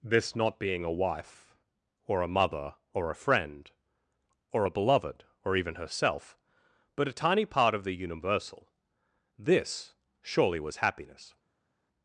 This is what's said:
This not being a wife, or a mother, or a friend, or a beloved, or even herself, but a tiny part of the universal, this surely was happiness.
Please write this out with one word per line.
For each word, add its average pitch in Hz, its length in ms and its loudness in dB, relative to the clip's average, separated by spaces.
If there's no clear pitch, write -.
This 113 320 2
not 113 240 2
being 92 240 -2
a 85 80 -2
wife, 85 640 -4
or 95 140 2
a 87 60 0
mother, 85 480 0
or 87 160 -2
a 78 60 -4
friend, 76 540 -2
or 107 140 2
a 92 80 2
beloved, 104 540 0
or 95 140 2
even 87 180 0
herself, 85 640 -4
but 139 120 -2
a 131 40 -6
tiny 190 340 0
part 117 280 4
of 101 100 -4
the 95 120 -2
universal, 90 760 -4
this - 560 0
surely 92 380 0
was 76 180 -8
happiness. - 560 -4